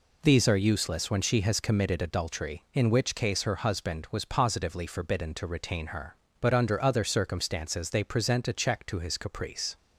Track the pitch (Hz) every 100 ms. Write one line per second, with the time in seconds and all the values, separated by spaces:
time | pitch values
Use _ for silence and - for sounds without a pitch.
0 | _ _ 156 131 123 98 107 104 - 85
1 | - 101 - 117 98 107 - 104 95 87
2 | 85 95 82 - 78 76 _ 143 117 120
3 | - - 110 95 - 95 113 98 95 80
4 | 76 110 - - 120 95 87 87 82 -
5 | 82 95 80 78 82 85 - 87 78 85
6 | - - _ _ 120 123 113 104 135 123
7 | 98 117 95 90 - 85 80 90 82 110
8 | 101 123 107 123 120 - - 110 - 90
9 | 85 - - - - - - - _